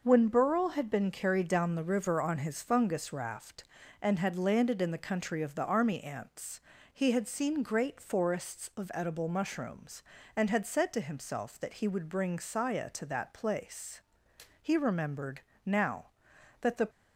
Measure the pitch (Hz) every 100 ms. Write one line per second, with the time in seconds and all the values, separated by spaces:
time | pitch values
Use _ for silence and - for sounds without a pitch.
0 | 240 247 226 240 269 330 370 294 226 208
1 | 196 - 196 190 170 180 170 165 160 196
2 | 185 165 151 160 151 - - 240 220 151
3 | - 143 117 107 - - - - - -
4 | 208 196 190 180 185 220 240 202 175 165
5 | - 180 - 160 151 143 135 208 233 180
6 | 143 139 - - - - - - - -
7 | 269 240 208 - 285 302 240 220 269 -
8 | - 202 175 175 - - - - 185 -
9 | 170 165 160 175 196 - 117 - - -
10 | - - - - 220 226 196 294 359 240
11 | 147 143 - 120 104 - - - 208 190
12 | 160 190 185 170 - 220 254 185 - -
13 | 147 131 - - 220 185 - - - -
14 | _ _ _ - - _ - 320 277 175
15 | 151 143 139 139 _ _ 190 202 175 101
16 | - _ _ - - _ 240 240 226 _
17 | _